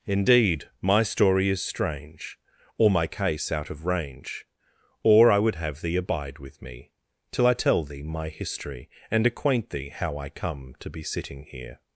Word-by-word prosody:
Indeed, 100 Hz, -, +3 dB
my 100 Hz, +4 st, +4 dB
story 100 Hz, -3 st, +3 dB
is 95 Hz, -1 st, 0 dB
strange 75 Hz, +1 st, -5 dB, 0.4 s
or 110 Hz, -, +6 dB
my 85 Hz, -5 st, +2 dB
case 80 Hz, -2 st, -3 dB
out 75 Hz, -2 st, -3 dB
of 75 Hz, +2 st, -10 dB
range, 80 Hz, -8 st, -4 dB, 0.6 s
or 110 Hz, +2 st, +8 dB
I 100 Hz, -, +5 dB
would 110 Hz, 0 st, +2 dB
have 80 Hz, -2 st, -6 dB
thee 85 Hz, +1 st, -2 dB
abide 75 Hz, -6 st, -3 dB
with 70 Hz, -1 st, -14 dB
me, -, -, -13 dB, 0.4 s
till 125 Hz, -, +2 dB
I 125 Hz, -, +6 dB
tell 85 Hz, -, +2 dB
thee 70 Hz, -1 st, -11 dB
my 80 Hz, +1 st, -6 dB
history 70 Hz, -4 st, -7 dB, 0.2 s
and 110 Hz, +2 st, +4 dB
acquaint 125 Hz, -1 st, 0 dB
thee 70 Hz, 0 st, -6 dB
how 70 Hz, -, -4 dB
I 70 Hz, -1 st, -7 dB
come 70 Hz, -7 st, -7 dB
to -, -, -9 dB
be 80 Hz, -1 st, -10 dB
sitting 70 Hz, -2 st, -6 dB
here.'" 65 Hz, -1 st, -12 dB
80 Hz, 175 wpm, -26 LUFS, 70-100 Hz, 0.6 s, or